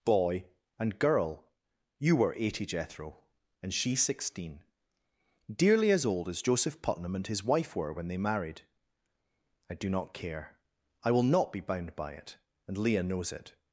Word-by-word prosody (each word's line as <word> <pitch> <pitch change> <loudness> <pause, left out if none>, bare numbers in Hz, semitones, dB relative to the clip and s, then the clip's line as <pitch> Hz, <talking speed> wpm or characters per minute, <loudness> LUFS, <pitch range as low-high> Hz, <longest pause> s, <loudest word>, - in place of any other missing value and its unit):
"Boy 90 -1 +2 0.3
and 110 -3 -2
girl! 85 - +1 0.5
You 160 +4 +5
were - - +3
eighty, 105 -2 -2
Jethro; 80 -4 -7 0.4
and 95 - -7
she 125 +5 +1
sixteen 95 - 0 0.9
dearly 215 - +6
as 185 -8 +4
old 90 -5 -1
as 85 -1 -4
Joseph 125 - +2
Putnam 85 +2 -3
and 95 0 -4
his 105 -3 -2
wife 150 +8 +1
were 75 - -3
when 85 +2 -8
they 90 +1 -5
married." 100 -5 -2 1.1
"I - - -8
do 100 - -5
not 95 -1 -3
care. 80 -4 -9 0.4
I 115 - +2
will 120 0 +5
not 160 +9 +4
be 100 - -7
bound 85 -3 -6
by 75 -1 -7
it; 75 - -15 0.3
and 95 - -7
Leah 105 -3 +2
knows 90 -1 -2
it." - - -14
95 Hz, 165 wpm, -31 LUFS, 85-125 Hz, 1.1 s, dearly